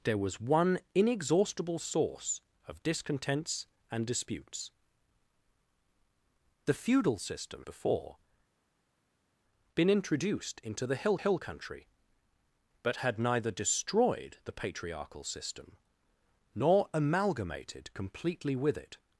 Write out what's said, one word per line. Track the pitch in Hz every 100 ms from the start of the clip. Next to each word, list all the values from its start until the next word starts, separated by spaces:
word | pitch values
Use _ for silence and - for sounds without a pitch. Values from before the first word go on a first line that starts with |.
There | - 107
was | 98 -
one | 117 156 180 180 _
inexhaustible | 180 220 240 135 165 208 - 175 170
source | - 165 107 67 - - _ _ -
of | 80
discontents | 156 160 - 143 - 143 165 - - _ _
and | 113 113
disputes. | 120 - 90 - - - _ _ _ _ _ _ _ _ _ _ _ _ _ _ _ _ _ _ _
The | -
feudal | 139 - 262 190 104
system | - 76 - -
before, | - - - 90 73 - _ _ _ _ _ _ _ _ _ _ _ _ _ _ _
been | - 175
introduced | 202 - 147 196 175 - -
into | 110 104 127
the | 135
hill | 214 190
hill | 196 190
country, | - 73 - 69 - _ _ _ _ _ _ _ _ _
but | 120 -
had | 131 107
neither | 120 120 104
destroyed | 90 101 - - 202 240 - 69 -
the | -
patriarchal | - 107 - 85 78 73 76
system | 69 - - - 65 - _ _ _ _ _ _ _
nor | 104 143 196 185
amalgamated | 156 147 175 202 131 90 71 - - -
completely | - 95 - 165 180 - 131
with | 147 -
it. | 67 - _